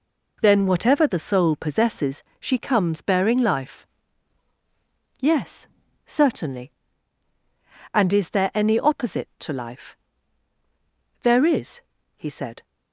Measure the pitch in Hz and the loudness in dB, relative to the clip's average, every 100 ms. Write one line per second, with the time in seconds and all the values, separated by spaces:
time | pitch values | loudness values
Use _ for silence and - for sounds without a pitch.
0 | _ _ _ _ 214 202 190 180 226 269 | _ _ _ _ 4 4 2 2 2 2
1 | 330 185 - 196 170 156 156 - 226 - | 2 0 0 2 2 0 -2 0 0 0
2 | 139 - _ _ - 247 - 254 175 160 | -4 -4 _ _ -4 -4 0 0 0 -4
3 | - 185 196 247 233 139 127 - _ _ | -2 0 2 2 0 -2 -6 -18 _ _
4 | _ _ _ _ _ _ _ _ _ _ | _ _ _ _ _ _ _ _ _ _
5 | _ _ 277 320 160 - - _ _ _ | _ _ 0 0 -2 -14 -20 _ _ _
6 | - - 285 - 147 127 127 _ _ _ | -10 2 2 2 -8 -8 -12 _ _ _
7 | _ _ _ _ _ _ _ - - - | _ _ _ _ _ _ _ -20 -4 0
8 | 185 202 180 202 190 214 214 220 - - | 2 2 0 -2 -2 0 0 2 0 -2
9 | 226 - - _ - 135 120 127 - - | -6 -6 -10 _ -8 -6 -8 -12 -18 -20
10 | _ _ _ _ _ _ _ _ _ _ | _ _ _ _ _ _ _ _ _ _
11 | _ _ 240 240 311 269 120 - _ _ | _ _ 2 4 4 0 -4 -14 _ _
12 | _ _ 151 - 123 117 _ _ _ | _ _ -10 -8 -10 -10 _ _ _